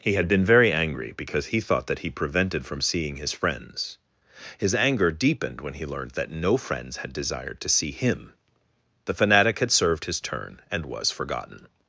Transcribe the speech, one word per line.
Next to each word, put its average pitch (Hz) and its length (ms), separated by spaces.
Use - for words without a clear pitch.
He 104 120
had 95 160
been 95 180
very 117 260
angry 76 440
because - 320
he - 120
thought - 280
that 71 120
he 82 100
prevented 80 560
from 71 160
seeing 73 360
his 71 160
friends. - 640
His 98 160
anger 107 380
deepened 80 500
when 71 120
he 78 120
learned 67 260
that 64 200
no 87 240
friends 64 420
had - 140
desired 71 500
to - 80
see - 220
him. 90 420
The 92 80
fanatic 104 460
had 120 120
served 82 340
his - 160
turn, 50 480
and 85 160
was 57 260
forgotten. 64 560